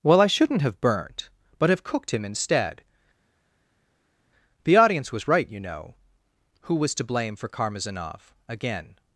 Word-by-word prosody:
"Well, 165 +5 +7
I 205 - +8
shouldn't 280 - +3
have 125 -9 -2
burnt, - - -2 0.3
but 160 - +4
have 185 -1 +2
cooked 295 -3 -5
him 115 -4 -3
instead. 100 +1 -1 1.8
The 160 - +6
audience 200 - +6
was 115 +4 -7
right, 165 0 +3
you 105 -2 -13
know. 90 -4 -12 0.7
Who 170 - -2
was 150 -2 0
to - - -2
blame 115 -3 -4
for - - -9
Karmazinov, 100 -6 -7
again? - - -7
135 Hz, 150 wpm, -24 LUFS, -, 1.8 s, I